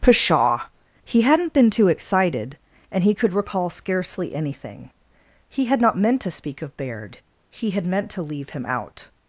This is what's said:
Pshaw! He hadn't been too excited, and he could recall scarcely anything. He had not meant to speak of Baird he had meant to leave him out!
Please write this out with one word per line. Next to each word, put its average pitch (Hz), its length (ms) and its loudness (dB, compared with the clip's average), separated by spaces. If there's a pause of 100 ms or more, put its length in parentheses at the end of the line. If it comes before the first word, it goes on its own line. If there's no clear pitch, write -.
Pshaw! 120 640 4 (380)
He - 180 2
hadn't 311 320 2
been 240 160 6
too 208 180 4
excited, 160 680 0 (340)
and 185 120 0
he 208 100 4
could 202 200 -2
recall 190 360 -2
scarcely 180 640 -6
anything. 131 560 -8 (600)
He 269 160 -2
had 233 160 2
not 233 160 2
meant 233 240 2
to 175 100 -4
speak - 300 -10
of 143 160 -10
Baird 113 420 -8 (320)
he 220 200 -4
had 180 140 -2
meant 190 260 -2
to 185 100 -6
leave 147 300 -8
him 127 140 -8
out! 117 440 -6 (200)